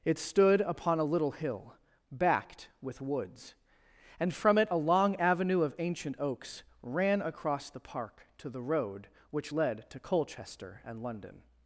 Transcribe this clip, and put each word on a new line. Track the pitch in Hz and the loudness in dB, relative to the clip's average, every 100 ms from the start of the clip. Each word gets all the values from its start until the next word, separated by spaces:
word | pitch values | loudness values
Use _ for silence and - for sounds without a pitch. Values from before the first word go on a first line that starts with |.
It | 165 156 | 0 -2
stood | - - 196 196 | 0 4 6 6
upon | 196 170 175 165 | 2 -2 0 0
a | |
little | 151 165 147 | 2 2 0
hill, | - 151 101 110 - _ _ _ | -2 -6 -6 -10 -20 _ _ _
backed | 127 180 120 - - - _ | 0 2 2 0 -20 -20 _
with | 131 - | -10 -8
woods, | 135 143 92 117 - _ _ _ _ _ - - | -4 -4 -4 -12 -20 _ _ _ _ _ -20 -4
and | 175 | -4
from | 147 214 208 | 4 4 6
it | 214 | 4
a | 170 | 2
long | 151 180 202 190 | 4 4 4 4
avenue | 175 175 185 185 | 2 4 2 2
of | 151 - | 0 0
ancient | 170 170 151 131 | -4 -4 -6 -4
oaks | 143 120 - - - _ | -4 -4 -10 -18 -20 _
ran | 120 143 196 202 | -6 0 2 2
across | 165 - 156 139 - | -2 -4 -4 -4 -6
the | 131 | -16
park | - 135 110 _ - - | -10 -8 -8 _ -20 -12
to | 143 | -10
the | 123 | -8
road | 123 156 107 98 98 _ _ | 0 0 0 -6 -14 _ _
which | 151 - | -6 -4
led | 151 143 110 - | 0 0 -2 -10
to | 139 | -16
Colchester | - 175 143 - - - 95 101 | -2 0 0 -8 -14 -14 -14 -14
and | 120 113 | -14 -10
London. | 120 110 95 98 _ _ | -8 -8 -12 -18 _ _